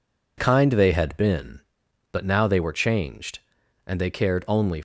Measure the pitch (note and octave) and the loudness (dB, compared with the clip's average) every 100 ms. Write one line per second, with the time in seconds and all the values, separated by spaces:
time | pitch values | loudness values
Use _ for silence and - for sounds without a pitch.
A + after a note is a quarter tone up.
0 | _ _ _ - - C3 C#3+ A2+ F#2+ E2+ | _ _ _ -4 2 4 4 4 4 4
1 | D#2 - G#2 E2 C#2 - _ _ _ _ | -2 0 0 0 -6 -20 _ _ _ _
2 | _ F2+ F#2 G2 A2 F#2+ E2 - A#2 A2 | _ -6 0 0 2 2 0 -2 -2 0
3 | D2 A1 - - _ _ _ _ - F2+ | -4 -10 -16 -18 _ _ _ _ -8 -4
4 | F2+ - G2 F2+ - G#2+ G2+ D#2+ | -4 -2 0 0 0 0 0 -2